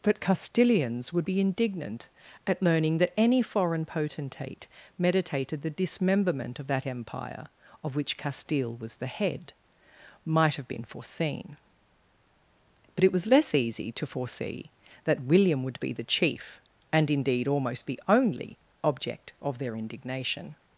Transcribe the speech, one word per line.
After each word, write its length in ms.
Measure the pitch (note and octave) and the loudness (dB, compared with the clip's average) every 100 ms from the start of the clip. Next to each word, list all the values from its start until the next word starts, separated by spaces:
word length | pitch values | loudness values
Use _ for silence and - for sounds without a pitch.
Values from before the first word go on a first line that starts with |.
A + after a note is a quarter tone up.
But 160 | G#3+ - | 2 0
Castilians 920 | - F#3 - - A#3+ G#3+ B2 A#2+ B2 | 2 0 2 4 4 4 2 -4 -2
would 140 | F3 | -2
be 160 | E3 F#3 | 0 0
indignant 680 | G3 F3+ A#3 F#3+ A#2+ A2+ - _ - - - | 0 2 -2 -2 -8 -8 -12 _ -20 -8 -4
at 160 | F#3 | 2
learning 360 | F3+ D#3+ D#3 D#3+ | 4 4 2 2
that 140 | F3 - | 2 4
any 260 | A3+ B3+ | 4 4
foreign 420 | A3 G#3 F3 E3 | 2 0 2 0
potentate 840 | D#3+ D#3+ D3+ - C#3 - D3 - - - - - | -2 -2 -2 -4 -8 -8 -10 -10 -16 -20 -20 0
meditated 680 | F3 F#3 F3+ C#3 C3+ D3+ | 2 2 0 -4 -2 -4
the 80 | D#3+ | -6
dismemberment 880 | D3+ F3+ - F#3 G3 F#3 C#3 B2 B2 | -2 -4 0 2 4 2 0 -4 -8
of 80 | C#3 | -2
that 180 | C3+ C3+ | -2 -2
empire 600 | B2 A2+ C3 - - - _ - - | -8 -8 -8 -8 -10 -14 _ -20 -10
of 120 | D3+ | -4
which 220 | C3+ C#3+ - | -4 -4 -4
Castile 580 | D3 - - D3 A#2+ | -4 -6 -2 -2 -2
was 220 | A#2 A2+ - | -6 -10 -8
the 100 | C3 | -8
head 460 | - G3+ - - _ _ _ _ - - - | -2 -2 -2 -12 _ _ _ _ -20 -20 -10
might 300 | - D#3+ D#3 | 2 4 4
have 140 | C#3+ B2+ | 2 -8
been 160 | - | -10
foreseen. 720 | A#2 - - - D#3+ C#3 - D3 _ _ _ _ _ _ _ _ _ _ _ _ _ | -8 -12 -12 -4 -4 -4 -10 -18 _ _ _ _ _ _ _ _ _ _ _ _ _
But 100 | - | 4
it 80 | F#3 | 4
was 140 | F#3 G3+ | 4 6
less 280 | C4 - | 4 6
easy 360 | C#3+ A#2 - G#2+ | 0 0 -4 -6
to 140 | - C3+ | -6 -6
foresee 640 | - B2 - G#2+ - - _ - - | -4 -6 -6 -6 -8 -12 _ -20 -6
that 180 | - D3 | 0 0
William 400 | B2+ F3 F#3+ C#3 | 4 6 6 2
would 160 | C3 B2 | -2 -6
be 140 | C3 | -6
the 100 | A#2+ | -6
chief 580 | A#2 - E3 - - - _ _ _ | -4 0 0 0 -14 -20 _ _ _
and 180 | D#3 D3 | 2 2
indeed 360 | C#3+ C3 B2 C3 | 2 2 0 0
almost 400 | C#3+ B2+ A#2+ - | 0 -2 -4 -8
the 140 | B2 - | -6 4
only 500 | A3+ B3+ C3+ - - _ _ | 4 4 -2 -8 -12 _ _
object 500 | D#3 C3 B2 A2 - _ | -2 0 -6 -8 -16 _
of 180 | C#3+ B2 | -6 -4
their 160 | C3 | -6
indignation. 840 | A2+ A2 - B2+ C3 B2+ - - D3+ _ | -6 -8 -10 -8 -6 -4 -6 -8 -16 _